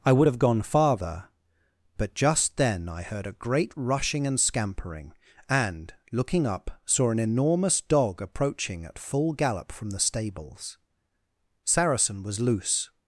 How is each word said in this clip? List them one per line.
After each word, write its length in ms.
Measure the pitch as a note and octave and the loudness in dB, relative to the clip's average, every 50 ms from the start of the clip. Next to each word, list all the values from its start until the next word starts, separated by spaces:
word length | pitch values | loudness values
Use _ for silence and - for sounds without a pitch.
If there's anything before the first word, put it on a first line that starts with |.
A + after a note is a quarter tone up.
| _ | _
I 100 | C3+ C3 | 6 6
would 140 | C3 D#3 | 6 6
have 140 | D3+ B2+ A#2+ | 4 4 4
gone 240 | C#3+ A#2+ A#2 A2 | 2 4 4 2
farther, 680 | G2+ - - D3 D#3 D3 B2+ F#2 F2+ E2+ D#2+ F2 - _ _ _ _ _ _ _ _ _ _ _ _ _ _ | 0 2 2 4 4 4 2 0 -2 -6 -8 -10 -12 _ _ _ _ _ _ _ _ _ _ _ _ _ _
but 180 | - A2 G2+ _ | -4 -4 -4 _
just 420 | - C3+ D3 D#3+ - - - _ | 2 2 2 4 2 0 -2 _
then 320 | - C#3 A#2+ G2+ F2 E2+ E2+ | 0 2 2 2 -2 -4 -6
I 140 | E2 E2+ | -8 -8
heard 240 | G#2 - G#2+ G2+ F#2+ | -8 -8 -8 -8 -8
a 60 | G2+ | -8
great 400 | F#2+ _ - A#2 B2+ D3 F#3 - - | -10 _ -4 0 0 0 0 -2 -4
rushing 520 | D3+ B2+ A#2+ C3+ C#3 - - - D3 C#3+ | -6 -2 0 0 0 0 -2 -2 -2 -2
and 120 | C#3 C3+ B2 | 0 0 0
scampering, 760 | - - - A#2+ G#2+ G2+ F2+ - - F2+ D#2+ D#2 D2 D2+ - _ _ _ _ - - - | 0 0 0 0 -2 -2 -4 -6 -8 -8 -10 -10 -12 -16 -20 _ _ _ _ -20 -4 0
and, 460 | C3+ C3+ A#2+ G2+ E2+ D#2+ E2 E2 - _ _ _ | 0 0 0 0 -4 -8 -12 -14 -18 _ _ _
looking 360 | - A#2 C3 - - F3 D3+ | -4 -4 -2 0 0 2 2
up, 340 | A#2 F#2+ F#2 _ - - _ _ | 0 -2 -2 _ -8 -10 _ _
saw 260 | - - - C3 A#2 | -2 0 2 2 2
an 100 | A2+ A2+ | 2 2
enormous 600 | A2+ A2 A2+ B2 C3+ D#3 E3+ F3+ F#3+ F#3 - - | 0 2 2 2 2 2 2 2 2 0 0 -2
dog 400 | - _ D#3+ D3 C3 G#2 F#2 - | 0 _ 4 4 4 2 -2 -6
approaching 640 | G2 F#2 _ - C#3+ C#3+ - - - - F#2+ E2+ E2 | -12 -10 _ -2 -2 -2 -2 -4 -8 -8 -8 -10 -10
at 140 | D#2 - - | -14 -14 -16
full 340 | - - - C#3 D3+ E3 D3+ | -10 -4 -2 0 0 0 0
gallop 360 | - D3+ C3+ G#2+ F2 - - | 0 0 0 0 -2 -6 -10
from 200 | - - A#2 G#2+ | -12 -10 -8 -8
the 100 | G2 G2 | -4 -2
stables. 760 | - - - A#2 A2 G#2+ F#2 D#2 D#2 C2 - - - - - _ _ _ _ _ _ _ _ _ _ _ _ _ _ _ _ _ _ | -2 -2 -2 -2 -6 -6 -8 -10 -14 -14 -16 -14 -16 -16 -16 _ _ _ _ _ _ _ _ _ _ _ _ _ _ _ _ _ _
Saracen 580 | - - E3+ E3+ E3 C3+ A2 - - G2+ G2 | 0 2 2 4 2 2 2 0 0 -2 -6
was 180 | F#2+ G#2 G2+ G2 | -6 -6 -2 0
loose. 500 | A#2+ B2 A#2 F#2 - - - - - - _ _ _ | 2 2 2 2 0 -2 -4 -4 -4 -8 _ _ _